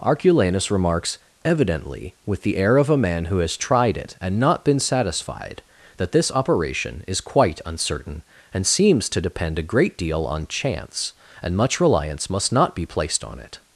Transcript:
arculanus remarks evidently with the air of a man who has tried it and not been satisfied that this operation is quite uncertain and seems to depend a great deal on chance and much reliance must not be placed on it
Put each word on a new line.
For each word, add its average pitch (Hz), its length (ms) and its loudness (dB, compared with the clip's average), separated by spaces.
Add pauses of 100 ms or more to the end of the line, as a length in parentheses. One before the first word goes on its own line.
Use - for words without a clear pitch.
arculanus 101 680 4
remarks 87 460 0 (280)
evidently 76 680 0 (100)
with 98 180 -4
the 98 140 0
air 101 200 4
of 143 120 4
a 151 80 4
man 87 280 0
who 95 120 0
has 82 200 0
tried 123 400 0
it - 220 -12
and 92 200 -2
not 147 260 2
been 143 140 4
satisfied - 840 -4 (360)
that 92 140 -2
this 165 200 2
operation 82 760 -2
is 95 140 -4
quite 113 440 2
uncertain 78 580 -6 (300)
and 92 120 0
seems 180 420 4
to - 140 -2
depend 82 380 -4
a 82 40 -4
great 127 340 0
deal 80 280 -2
on 76 220 -4
chance - 680 -6 (280)
and 87 140 -2
much 113 240 0
reliance 78 500 2
must 95 220 -2
not 147 240 2
be 87 100 -4
placed - 380 -4
on 55 160 -14
it - 200 -18 (160)